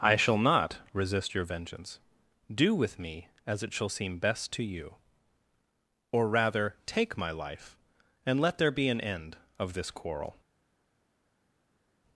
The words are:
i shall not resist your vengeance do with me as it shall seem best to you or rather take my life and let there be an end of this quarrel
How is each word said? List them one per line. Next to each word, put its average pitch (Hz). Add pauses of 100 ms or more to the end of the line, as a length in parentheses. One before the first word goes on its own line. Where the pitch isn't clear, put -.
i 107
shall 107
not 117 (140)
resist 98
your 92
vengeance 85 (540)
do 165
with 139
me 82 (180)
as 104
it 110
shall 104
seem 92
best 104
to 123
you 90 (1160)
or 117
rather 107 (120)
take -
my 87
life 76 (480)
and 131
let 165
there 156
be 131
an 117
end 85 (220)
of 92
this 90
quarrel - (1800)